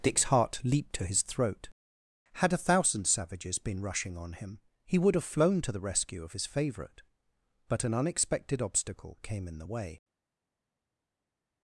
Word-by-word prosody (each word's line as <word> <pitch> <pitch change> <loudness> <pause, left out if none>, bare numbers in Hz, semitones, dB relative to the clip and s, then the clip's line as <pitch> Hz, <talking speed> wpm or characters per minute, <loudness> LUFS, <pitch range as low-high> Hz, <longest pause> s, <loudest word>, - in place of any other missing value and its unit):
Dick's - - +5
heart - - +2
leaped 145 +4 0
to 95 - -4
his 95 +1 +4
throat. - - -3 0.6
Had 185 -1 +2
a - - +3
thousand 175 - +3
savages 90 +2 +1
been 95 -4 -6
rushing 95 -2 -4
on 85 0 -11
him 100 +3 -14 0.3
he 185 - +5
would 195 +2 +5
have 170 - +1
flown 170 +4 +3
to - - -4
the 100 - -7
rescue 95 -2 -1
of 80 +1 -14
his 95 -1 -4
favourite; 140 -6 -5 0.6
but 115 +2 -1
an 115 - -1
unexpected 140 0 0
obstacle 100 - -2
came 100 -4 -8
in 80 -2 -12
the 80 - -14
way. 100 -4 -8
105 Hz, 165 wpm, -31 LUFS, 95-145 Hz, 0.6 s, Dick's